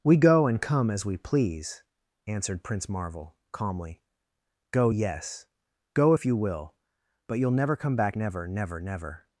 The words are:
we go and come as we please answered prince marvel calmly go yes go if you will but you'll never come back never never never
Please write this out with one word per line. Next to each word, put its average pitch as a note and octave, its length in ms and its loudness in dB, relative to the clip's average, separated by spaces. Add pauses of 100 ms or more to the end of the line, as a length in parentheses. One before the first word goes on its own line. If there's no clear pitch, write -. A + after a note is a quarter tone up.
we D#3 140 8
go D#3+ 300 6
and A2+ 140 0
come C3 280 0
as G2+ 160 -4
we F#2+ 120 -2
please F2 680 -2 (420)
answered G2+ 380 -6
prince G2+ 260 -6
marvel E2+ 460 -8 (160)
calmly F2+ 500 -6 (720)
go B2 180 4
yes G#2 580 -2 (480)
go D3+ 200 6
if D#3 120 0
you B2 120 0
will F2 380 -6 (520)
but A2+ 120 -4
you'll B2+ 120 0
never C#3 240 0
come C#3 220 -4
back G#2 200 0
never F#2 320 -4
never F2+ 340 -6
never E2+ 460 -10 (140)